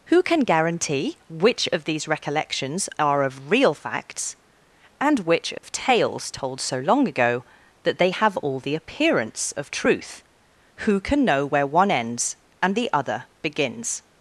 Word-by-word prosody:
Who 350 +2 +6
can 335 -4 +3
guarantee 165 - +1
which 195 +9 +2
of 175 -4 -2
these 155 -2 -3
recollections 155 +2 -2
are 145 -2 +3
of 135 +1 -5
real 245 +5 +5
facts - - -6 0.6
and 290 +1 +3
which 170 -3 +1
of - - -14
tales - - +1
told 130 0 -7
so 130 -2 -2
long 245 - +3
ago 120 -5 +1 0.4
that - - 0
they 180 +1 +5
have 215 +3 +1
all 135 -2 -3
the 140 +3 -4
appearance 295 - 0
of - - -9
truth - - -1 0.6
who 210 -3 +2
can 285 +5 +2
know 140 - +3
where 140 0 +1
one 180 +7 +4
ends 120 -4 0 0.2
and 185 +2 +2
the 240 +1 0
other 145 -2 -1 0.2
begins? 160 +10 -3
160 Hz, 155 wpm, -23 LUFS, 140-220 Hz, 0.6 s, Who